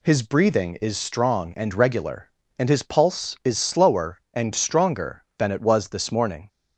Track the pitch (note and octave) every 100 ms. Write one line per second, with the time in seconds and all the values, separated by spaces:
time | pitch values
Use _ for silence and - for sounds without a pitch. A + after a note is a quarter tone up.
0 | - D3 A2 C#3+ G3+ B2 F2+ F2 A2 G2+
1 | - A#2 B2 A2 E2+ F2+ G#2+ G2 B2+ A#2
2 | D#2+ B1 - _ _ - B2+ C#3+ - -
3 | E3+ - - - B2+ A2 - E3 F#3 G2
4 | E2 F2 _ A#2+ A2+ - - D#3 F#3 A2+
5 | C#2+ - _ - G#2 G2 C3 - - A#2+
6 | - A2+ A#2 D#2 G2+ _ _